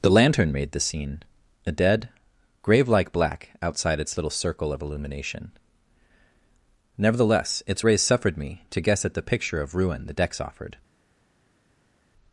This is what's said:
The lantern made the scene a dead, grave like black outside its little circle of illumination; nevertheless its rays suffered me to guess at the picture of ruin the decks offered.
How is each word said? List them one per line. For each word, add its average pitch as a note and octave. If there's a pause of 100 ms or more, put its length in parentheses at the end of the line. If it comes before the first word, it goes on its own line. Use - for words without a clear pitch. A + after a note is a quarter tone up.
The G2+
lantern A2
made C#2
the C#2+
scene C#2+ (440)
a F#2
dead, F#2 (540)
grave B2
like G2+
black D#2 (100)
outside D#2+
its -
little D#2
circle D#2+
of C#2+
illumination; D2 (1500)
nevertheless A2
its -
rays A2
suffered G2+
me D2+
to F#2
guess G2+
at F#2+
the -
picture -
of C#2+
ruin F2
the D2+
decks -
offered. - (1600)